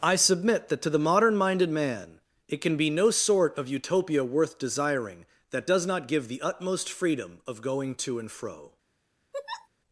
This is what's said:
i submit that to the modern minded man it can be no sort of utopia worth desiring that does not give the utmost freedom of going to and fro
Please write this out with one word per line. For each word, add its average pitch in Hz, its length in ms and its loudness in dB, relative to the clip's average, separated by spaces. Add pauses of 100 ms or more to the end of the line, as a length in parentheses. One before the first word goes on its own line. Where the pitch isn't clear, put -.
i 175 120 4
submit 185 540 2
that 143 120 -2
to - 80 -2
the 151 80 2
modern 196 400 4
minded 190 320 2
man 120 520 -4 (260)
it 151 120 -4
can 165 160 0
be 151 140 0
no 180 220 4
sort 190 440 2
of 131 120 -6
utopia 151 560 0
worth 143 340 0
desiring 123 680 -4 (260)
that 127 160 -4
does 180 200 2
not 180 220 -4
give 135 200 0
the 127 120 -8
utmost 180 500 -4
freedom 113 560 -4
of 113 140 -10
going 135 360 -4
to 123 220 -4
and 110 140 -10
fro 80 400 -12 (1200)